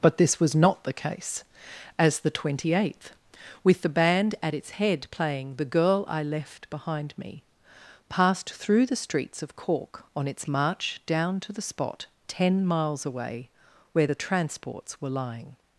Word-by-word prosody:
But 165 -2 +7
this 175 -4 +6
was 160 -3 +3
not 180 +5 +6
the - - -3
case - - -5 0.6
as 155 -2 +5
the 155 - +1
Twenty 150 +1 -1
eighth 200 +4 -1 0.5
with 185 -3 +6
the 175 - +2
band 175 +7 +4
at 155 -1 -2
its 150 - -7
head 195 -9 0
playing 135 -5 -3
"The 150 - -2
girl 180 +8 +3
I 155 -1 -2
left 150 -1 -7
behind 150 -1 -6
me," - - -12 0.6
passed 185 0 +3
through 215 +5 +3
the 260 - -1
streets 230 - -3
of - - -11
Cork - - -4
on 145 - -2
its 140 +4 -6
march 145 +5 -1
down 165 +4 0
to 210 - -9
the 220 - -8
spot - - -5 0.2
ten 185 +1 +2
miles 155 -5 0
away 120 -2 -7 0.4
where 160 -3 +5
the 145 -1 -1
transports 175 -5 -4
were 140 -2 -5
lying. 130 +1 -7
160 Hz, 165 wpm, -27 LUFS, 145-185 Hz, 0.6 s, But